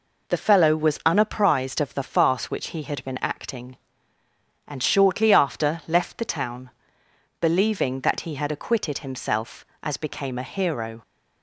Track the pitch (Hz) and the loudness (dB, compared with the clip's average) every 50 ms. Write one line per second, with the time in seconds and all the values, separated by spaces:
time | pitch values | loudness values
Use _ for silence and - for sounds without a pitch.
0 | _ _ _ _ _ _ - 160 - - 208 190 165 156 156 156 151 156 147 - | _ _ _ _ _ _ -4 -2 2 4 6 6 6 4 4 4 2 0 0 2
1 | - 165 175 202 214 _ - - 214 175 147 131 131 135 - - 147 - - 143 | 0 2 4 4 2 _ 2 2 2 4 4 2 0 -4 -2 -2 -4 -2 -2 -6
2 | 135 - - 143 151 139 131 123 - - 139 - - - - 160 143 - 147 139 | -6 0 2 4 4 4 4 0 -4 -6 -6 -6 -6 -6 -8 -8 -6 -6 -6 -6
3 | - 135 131 - - 147 - _ - - - 123 123 127 127 _ _ _ _ _ | -6 -6 -6 -4 -4 -6 -6 _ -10 -12 -10 -10 -12 -12 -16 _ _ _ _ _
4 | _ _ _ _ _ _ _ _ _ _ _ _ _ - 147 131 - - - 196 | _ _ _ _ _ _ _ _ _ _ _ _ _ -12 -8 -6 -4 0 4 4
5 | 196 190 180 - 220 220 202 165 143 135 - - 151 147 165 165 - - 160 175 | 4 4 4 2 4 6 6 6 4 2 0 0 0 0 0 -2 -4 0 0 0
6 | 175 - - - - - - 160 131 120 120 123 127 127 _ _ _ _ _ _ | 0 0 -8 -8 -8 -6 -4 -4 -4 -6 -6 -10 -12 -16 _ _ _ _ _ _
7 | _ _ _ _ _ _ _ _ - 160 165 185 208 220 214 - 147 127 131 135 | _ _ _ _ _ _ _ _ 0 2 2 2 2 2 2 0 -2 -2 -2 0
8 | - 156 - - - 165 151 131 170 180 151 - - - 233 220 - - 139 - | 0 0 0 0 -6 -8 -6 -4 -4 -4 -4 -6 -2 -2 -2 -2 -2 -4 -6 -6
9 | - 135 131 - - - 117 110 113 - - - - _ _ _ - 151 151 - | -6 -8 -8 -6 -2 -2 -2 -2 -2 -6 -14 -20 -20 _ _ _ -6 -6 -4 -4
10 | - 147 - - 143 135 127 123 127 - - 196 190 175 147 120 113 113 113 113 | -6 -8 -6 -6 -6 -4 -4 -6 -6 -6 -4 -4 -2 -2 -2 -4 -6 -6 -8 -12
11 | _ _ _ _ _ _ _ _ | _ _ _ _ _ _ _ _